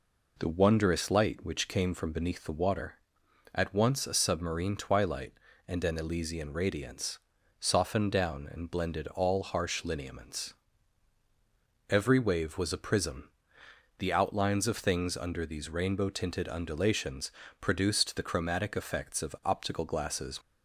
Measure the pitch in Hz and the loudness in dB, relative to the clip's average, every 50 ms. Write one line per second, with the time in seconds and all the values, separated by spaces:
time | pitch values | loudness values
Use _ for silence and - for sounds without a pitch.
0 | _ _ _ _ _ _ _ - 85 82 80 87 98 101 113 110 104 92 82 80 | _ _ _ _ _ _ _ -4 -4 -2 4 6 8 8 8 8 6 4 4 2
1 | - - 92 104 110 92 - - - 87 80 - - - - 104 92 90 85 - | 2 4 4 4 4 4 0 -4 -8 -6 -4 -4 -4 -2 0 0 0 0 -2 -2
2 | - 80 78 82 82 90 87 - - - 82 76 87 98 95 - 64 78 - _ | -4 -4 -2 -2 -2 -2 -2 -4 -6 -8 -2 0 0 0 0 0 -6 -10 -12 _
3 | _ _ _ _ _ _ _ _ _ - - - 95 - - 101 110 123 135 - | _ _ _ _ _ _ _ _ _ -6 -2 0 0 2 4 4 4 4 4 2
4 | - - - - - - 90 78 87 85 80 85 87 98 101 - - - 98 101 | -2 -2 0 2 2 2 2 0 0 -2 -2 0 0 -2 -2 -4 0 2 2 4
5 | 104 85 73 67 - - _ _ _ - - _ _ - 92 90 85 85 80 80 | 4 2 0 -4 -6 -10 _ _ _ -20 -20 _ _ -6 -4 0 0 0 0 -2
6 | 80 80 85 85 82 80 82 80 76 73 71 82 92 98 82 76 - 60 - - | -4 -2 -2 -2 -2 -2 -4 -6 -6 -6 -2 0 0 0 -2 -4 -10 -10 -10 -8
7 | - - - - _ _ _ _ _ _ _ _ - - - 90 90 - - 110 | -8 -8 -8 -10 _ _ _ _ _ _ _ _ 0 2 4 4 2 2 0 0
8 | 104 101 92 95 92 82 76 71 71 71 73 80 87 82 - 87 85 82 78 78 | 0 2 2 2 0 0 -2 -6 -10 -10 -8 -10 -8 -4 -2 -2 -2 -2 -2 -6
9 | - - - - 92 90 95 98 95 - - - 87 85 - - - 85 82 76 | -6 -6 -2 0 2 2 2 0 0 -2 -2 -2 -2 -2 -4 -4 -4 -4 -4 -4
10 | 69 - 82 80 - - - - - - - _ _ _ _ _ _ _ _ _ | -6 -10 -12 -14 -16 -12 -10 -10 -10 -10 -12 _ _ _ _ _ _ _ _ _
11 | _ _ _ _ _ _ _ _ _ _ _ _ _ _ _ _ _ - 98 101 | _ _ _ _ _ _ _ _ _ _ _ _ _ _ _ _ _ 2 2 2
12 | 101 127 131 131 120 104 87 85 80 78 - - 90 78 92 87 - - 113 104 | 6 6 4 4 4 2 2 2 0 -2 -2 -2 -2 -2 -2 -6 -2 0 0 2
13 | 82 82 65 67 - _ _ _ _ _ _ - - - - - _ _ _ - | 2 0 -6 -8 -14 _ _ _ _ _ _ -20 -20 -20 -20 -20 _ _ _ -4
14 | 92 92 85 90 98 - - 104 98 101 101 101 98 120 107 - - 104 90 87 | -2 2 4 4 2 2 2 2 2 2 2 2 2 0 -2 2 2 2 2 2
15 | 90 90 85 - - 90 82 85 82 78 80 78 73 80 80 85 92 95 98 92 | 0 -2 -2 -4 -4 -4 -4 -4 -4 -4 -6 -8 -8 -4 -2 0 0 0 2 0
16 | 98 98 - - 95 90 - 95 87 - 67 85 85 80 78 76 92 107 104 - | 0 -2 -2 -2 -4 -4 -2 -4 -4 -4 -4 -6 -4 -4 -2 2 2 2 2 2
17 | - 76 65 67 - - - - - - - _ - - 92 87 95 101 107 - | -2 -4 -6 -6 -10 -10 -12 -16 -20 -20 -18 _ 0 0 2 4 2 2 4 2
18 | - - - - - - - 90 85 85 85 92 107 101 - 92 - - - 76 | 0 0 0 -6 -4 -2 -2 0 0 0 0 0 -2 -2 -4 -6 -4 -2 -4 -4
19 | 67 - - - - 78 - - _ - 95 - - - - - 82 - - 78 | -4 -4 -6 -6 -4 -6 -8 -4 _ 0 0 0 0 -6 -4 -4 -2 -2 -2 -2
20 | 73 73 - - - 65 67 - - _ _ _ | -2 -4 -4 -6 -6 -8 -8 -10 -14 _ _ _